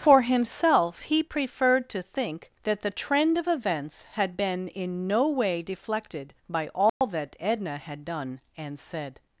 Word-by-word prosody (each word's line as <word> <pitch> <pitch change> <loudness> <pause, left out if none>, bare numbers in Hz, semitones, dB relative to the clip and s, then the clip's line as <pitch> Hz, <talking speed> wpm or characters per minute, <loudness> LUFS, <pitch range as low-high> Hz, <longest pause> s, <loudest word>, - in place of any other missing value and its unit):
For 275 -4 +10
himself, 240 - +3
he 310 +1 +3
preferred 260 -4 +2
to 195 - -4
think 185 - -5
that 210 -1 0
the 205 - -1
trend 295 - +2
of 345 0 -2
events 180 - -2
had 195 -4 -2
been 185 -1 -1
in 180 -1 -5
no 225 +10 +3
way 205 - +1
deflected 185 -5 -6 0.2
by 165 -2 -2
all 215 +7 +3
that 160 - -5
Edna 195 -6 -2
had 145 +1 -11
done 135 -6 -6 0.2
and 145 -2 -9
said. 145 -2 -8
195 Hz, 160 wpm, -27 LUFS, 165-255 Hz, 0.2 s, For